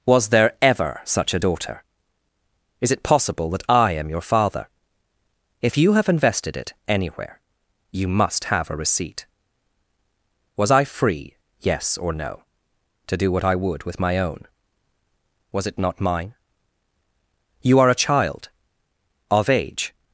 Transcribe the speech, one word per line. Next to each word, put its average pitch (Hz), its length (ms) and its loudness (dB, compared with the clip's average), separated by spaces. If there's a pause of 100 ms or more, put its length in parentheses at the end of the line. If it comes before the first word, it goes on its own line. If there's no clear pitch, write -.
"Was 123 240 4
there 113 320 4
ever 92 420 2
such - 300 -2
a 92 60 -2
daughter? 87 460 -4 (960)
Is 123 120 0
it - 120 -4
possible 85 460 0
that 92 180 -6
I 117 240 4
am 78 180 -6
your 82 120 -6
father? 104 460 0 (960)
If 120 140 0
you 180 180 4
have 214 140 2
invested 143 480 0
it - 180 -10 (140)
anywhere, 87 520 -4 (520)
you 95 160 -2
must 95 380 0
have 87 240 -2
a 76 60 -6
receipt" 76 500 -6 (1300)
"Was 104 160 2
I 139 140 4
free 87 480 -2 (260)
yes - 380 -4
or 85 160 -4
no 71 300 -10 (640)
to 92 100 -2
do 95 120 2
what 90 140 0
I 92 120 2
would 92 280 -4
with - 160 -8
my 90 180 0
own? 90 300 -4 (1040)
Was 98 140 -4
it 98 120 -6
not 92 220 -2
mine?" 90 340 -2 (1300)
"You 127 180 4
are 127 120 6
a 123 120 0
child." 117 460 -2 (840)
"Of 104 200 2
age." 101 440 -2 (200)